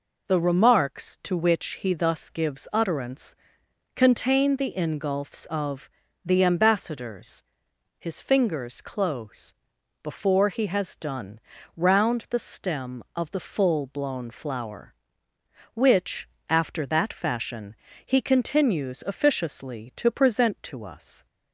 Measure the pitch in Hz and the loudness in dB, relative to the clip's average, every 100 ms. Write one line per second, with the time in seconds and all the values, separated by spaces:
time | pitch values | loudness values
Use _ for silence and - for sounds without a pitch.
0 | _ _ _ 185 175 175 233 214 139 - | _ _ _ 2 4 4 6 6 2 -4
1 | - - - 180 170 165 - - 190 165 | -12 -12 -4 0 2 2 -2 -4 -2 2
2 | 165 160 - - 156 135 - 220 214 151 | 0 0 -6 -2 -2 -2 -4 -2 0 -2
3 | 123 127 - - _ _ _ _ _ - | -4 -8 -12 -14 _ _ _ _ _ 4
4 | 254 240 254 269 277 277 269 - 165 151 | 4 6 2 2 2 0 -2 -2 -2 -2
5 | 147 143 143 - - 156 147 139 - _ | -2 -4 -6 -10 -6 -4 -2 -6 -10 _
6 | _ _ 170 185 180 175 220 208 - 135 | _ _ 0 4 4 4 4 2 -4 -8
7 | 120 101 - - _ _ _ _ _ _ | -8 -10 -14 -16 _ _ _ _ _ _
8 | 170 - - 269 233 156 120 - - - | -8 -8 2 2 2 -2 -6 -10 -10 -2
9 | 185 131 107 - - _ _ _ _ _ | -2 -2 -8 -14 -16 _ _ _ _ _
10 | 151 - 196 190 202 202 208 202 190 - | -12 -2 2 4 2 0 -2 -2 -4 -6
11 | 151 135 101 104 _ - - - 175 196 | -6 -6 -8 -14 _ -20 -20 0 4 4
12 | 220 240 - 240 - - 185 147 127 127 | 4 0 -2 -4 -4 -6 -4 -4 -6 -10
13 | - - 165 190 - - 190 156 135 143 | -10 -6 -4 -6 -6 0 2 2 -2 -4
14 | 139 131 120 - 147 127 113 104 - _ | -4 -4 -8 -8 -6 -4 -6 -10 -16 _
15 | _ _ _ _ _ _ - - 269 196 | _ _ _ _ _ _ -16 2 4 4
16 | - - - _ - 160 160 - 135 156 | 2 -10 -12 _ 0 0 2 -4 0 0
17 | 208 - 160 120 - 117 104 - _ - | 0 -2 -2 -2 -4 -8 -10 -14 _ -20
18 | _ 269 - 262 - 302 285 165 131 127 | _ 0 4 2 4 2 2 0 -2 -6
19 | - - 196 - 160 - 135 117 113 - | -6 2 2 2 -2 -4 -6 -10 -10 -2
20 | 240 - 262 214 233 - - 127 101 76 | -2 4 2 4 0 0 -10 -10 -10 -12
21 | - - _ _ _ | -14 -16 _ _ _